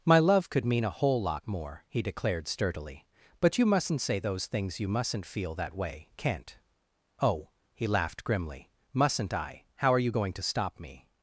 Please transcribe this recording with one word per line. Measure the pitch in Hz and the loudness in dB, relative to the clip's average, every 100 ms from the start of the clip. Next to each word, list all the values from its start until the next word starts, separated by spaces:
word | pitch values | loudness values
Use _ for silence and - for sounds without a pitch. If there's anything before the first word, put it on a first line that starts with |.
"My | - 165 | 8 6
love | 160 196 - | 8 4 2
could | 143 | -2
mean | 117 120 | 2 0
a | 110 - | 0 0
whole | 139 127 | 0 2
lot | 92 76 - | 0 -2 -4
more," | 92 76 73 _ | -6 -6 -10 _
he | 120 | -4
declared | 104 - 117 87 78 | -4 -2 -2 -2 -4
sturdily. | - 98 80 73 69 _ _ - _ | -2 -2 -2 -10 -14 _ _ -20 _
"But | 175 - | 2 4
you | 226 | 4
mustn't | 196 - 151 | 4 2 -2
say | - 101 | 0 0
those | 104 92 - | 0 -4 -2
things | 110 95 - | -2 -2 -2
you | 98 | -2
mustn't | 110 120 107 90 | -2 -2 -6 -6
feel | 107 90 | -6 -4
that | 80 82 | -4 -6
way, | 92 87 78 - - | -4 -6 -6 -16 -6
Kent!" | 147 90 - - _ _ _ _ _ _ | -4 -4 -10 -20 _ _ _ _ _ _
"Oh!" | 131 85 - _ _ | 0 0 -6 _ _
He | _ | _
laughed | 110 104 82 - | 0 0 0 -4
grimly. | - 101 82 67 - _ _ | -2 0 -2 -8 -18 _ _
"Mustn't | 127 143 - 98 | 0 2 2 -2
I? | 95 78 135 _ | -4 -6 -12 _
How | - 135 | -2 2
are | 127 | 2
you | 120 | 2
going | 113 98 | 0 -2
to | - | -4
stop | - - 95 - | -4 -2 -4 -6
me?" | - 64 _ _ | -16 -16 _ _